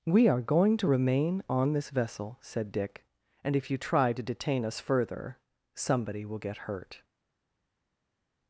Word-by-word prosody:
"We 210 +8 +7
are 125 - +3
going 175 - +4
to 200 - 0
remain 140 +7 +2
on 130 +3 +2
this 145 -1 -2
vessel," 115 -4 -4
said 110 -3 -6
Dick. 100 -8 -5 0.4
"And 140 +1 0
if 135 -2 0
you 135 - 0
try 135 -3 +3
to 125 - -7
detain 125 +1 -2
us 110 - -4
further 125 -4 -2 0.4
somebody 105 -6 -1
will 110 +1 -7
get 100 0 -7
hurt." 95 -3 -8
130 Hz, 155 wpm, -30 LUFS, 110-145 Hz, 0.4 s, We